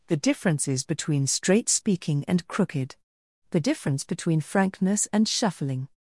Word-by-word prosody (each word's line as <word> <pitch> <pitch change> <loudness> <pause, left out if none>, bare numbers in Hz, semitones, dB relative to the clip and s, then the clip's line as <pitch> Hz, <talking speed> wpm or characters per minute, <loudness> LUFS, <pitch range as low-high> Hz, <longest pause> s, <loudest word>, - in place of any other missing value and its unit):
The 170 - 0
differences 150 - 0
between 145 -3 -2
straight 190 - +3
speaking 165 -8 +1
and 180 -1 0
crooked; 145 - -3 0.6
the - - +1
difference 165 - -2
between 170 -4 -1
frankness 195 +4 +1
and 215 +1 +4
shuffling. 145 - -1
170 Hz, 130 wpm, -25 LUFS, 145-200 Hz, 0.6 s, and